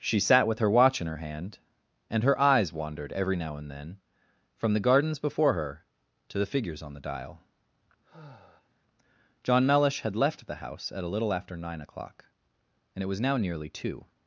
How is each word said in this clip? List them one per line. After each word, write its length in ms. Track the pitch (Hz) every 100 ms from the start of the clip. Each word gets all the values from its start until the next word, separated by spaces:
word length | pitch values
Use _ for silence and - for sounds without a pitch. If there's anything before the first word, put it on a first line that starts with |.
She 160 | - 107
sat 280 | - 131 107
with 100 | 110
her 120 | 107
watch 300 | 113 131 -
in 60 |
her 120 | 82 78
hand, 420 | 78 76 92 - _ _ _ _ _
and 140 | 113
her 160 | 120 135
eyes 340 | 143 131 87
wandered 400 | 78 78 73 73
every 220 | - 95
now 200 | 92 80
and 140 | 73 73
then 300 | 71 76 98 _ _ _ _ _
from 180 | _ 110
the 60 | 107
gardens 400 | 117 131 156 151
before 340 | 147 - 151
her 320 | 90 73 78 _ _ _ _ _
to 100 | 98
the 80 | 101
figures 340 | 139 98 78
on 140 | 76
the 40 | 71
dial. 440 | 76 67 64 90 _ _ _ _ _ _ _ 165 151 120 - _ _ _ _ _ _ _ _ _
John 200 | - 127
Mellish 360 | 131 143 143 -
had 160 | 110 101
left 280 | 143 -
the 120 | - 78
house 340 | 62 69 -
at 140 | -
a 40 | 87
little 240 | 101 110
after 240 | 90 - 85
nine 240 | 85 82
o'clock, 440 | 73 - - - _ _ _ _ _ _ _ 95
and 60 |
it 40 | 95
was 140 | 98
now 160 | 127 135
nearly 320 | 95 82 76
two. 380 | - 113 64 - _